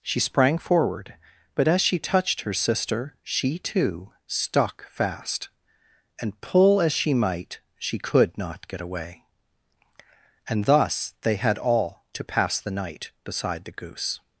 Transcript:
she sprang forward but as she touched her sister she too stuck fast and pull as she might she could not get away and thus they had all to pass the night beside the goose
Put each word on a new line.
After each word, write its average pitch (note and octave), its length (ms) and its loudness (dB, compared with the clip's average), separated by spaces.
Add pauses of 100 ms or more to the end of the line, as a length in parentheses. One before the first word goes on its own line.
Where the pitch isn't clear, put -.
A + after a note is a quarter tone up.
she - 180 -4
sprang C#3 380 4
forward G2+ 580 0 (380)
but C#3 140 4
as E3+ 140 4
she - 180 0
touched - 420 0
her G#2 120 -4
sister A#2 720 -2
she - 360 -2
too G2 540 -2 (120)
stuck - 640 -2
fast - 640 -4 (720)
and A2 220 -6
pull F#3+ 400 6
as D#3+ 120 2
she - 200 0
might F#2+ 460 -2 (180)
she - 220 -6
could A2+ 380 2
not E2+ 300 -8
get - 140 -10
away F2 440 -8 (1200)
and G#2+ 180 0
thus C#3 560 4
they A2 140 2
had G#2+ 220 0
all A#2 560 0
to - 100 -10
pass - 360 0
the - 120 -6
night F#2+ 400 -6 (120)
beside F2 420 -6
the F#2 60 -10
goose - 500 -8 (180)